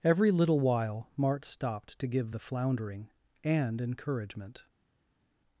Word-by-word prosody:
"Every 190 +6 +6
little 170 -4 +5
while 115 -4 +1
Mart 140 +1 +1
stopped 115 -6 -6
to 135 - -2
give 125 -2 -1
the 115 0 -7
floundering 110 -5 -3 0.3
and 135 -7 +1
encouragement. 120 -4 -6
125 Hz, 120 wpm, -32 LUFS, 110-140 Hz, 0.3 s, Every